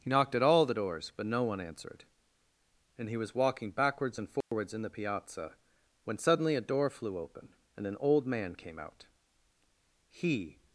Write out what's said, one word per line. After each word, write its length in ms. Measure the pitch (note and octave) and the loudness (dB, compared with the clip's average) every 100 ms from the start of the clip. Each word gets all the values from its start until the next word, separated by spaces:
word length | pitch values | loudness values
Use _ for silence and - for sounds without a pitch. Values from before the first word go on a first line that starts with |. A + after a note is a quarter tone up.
He 80 | B2+ | 4
knocked 240 | C3+ C3 | 2 4
at 100 | B2 | 4
all 220 | C3+ E3 | 6 6
the 80 | C#3 | 6
doors, 400 | A2 G2 E2 - | 2 -2 -4 -8
but 120 | - G#2 | -8 -2
no 160 | A#2+ | 0
one 160 | A#2+ G2 | 0 -2
answered; 460 | F2 D2+ - - - _ _ _ _ _ _ _ _ - | -8 -10 -16 -18 -20 _ _ _ _ _ _ _ _ -10
and 120 | A2 | -6
he 80 | A2+ | -4
was 180 | A2 | -4
walking 360 | A#2+ C3 - A2 | 2 0 0 -8
backwards 460 | F#2 C#3 - C3 A2 | 0 0 0 -6 -4
and 140 | G2+ | -6
forwards 420 | - - A2 G2 | -6 -4 -4 -4
in 120 | A2 | -6
the 80 | G#2+ | -8
piazza 640 | - G#2 G2+ - - D#2+ - _ _ _ _ | -6 -4 -4 -6 -10 -10 -12 _ _ _ _
when 140 | - G#2+ | -8 0
suddenly 360 | - E3 D#3+ | 2 4 2
a 60 | C#3+ | 0
door 300 | A2 C#3 C#3 | 0 0 0
flew 260 | - A2 F2+ | -2 -6 -4
open 380 | D#2+ - - _ _ - | -8 -12 -20 _ _ -8
and 80 | G2+ | -6
an 100 | G2+ | 0
old 280 | C#3+ D3 B2+ | 6 6 6
man 300 | A#2 F#2+ E2+ | -2 -4 -8
came 220 | F2 D#2+ | -12 -10
out. 280 | D2+ _ - _ _ _ _ _ _ _ _ _ _ | -12 _ -20 _ _ _ _ _ _ _ _ _ _
He 540 | - F3 B2+ D#2+ - _ | -4 0 0 -4 -14 _